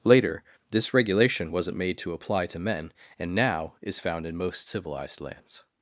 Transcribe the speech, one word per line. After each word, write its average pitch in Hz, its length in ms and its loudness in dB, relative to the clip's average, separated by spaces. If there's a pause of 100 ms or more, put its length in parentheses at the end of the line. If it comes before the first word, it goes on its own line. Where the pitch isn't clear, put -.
Later, 110 400 6 (280)
this - 220 0
regulation 107 600 4
wasn't 87 260 -2
made 92 220 -2
to 85 140 -6
apply 92 340 -2
to 85 120 -10
men, 87 320 -4 (260)
and 87 160 -4
now 92 480 0
is - 180 -6
found 82 260 -4
in 82 100 -6
most 90 340 -4
civilized 71 540 -8
lands. - 420 -12 (180)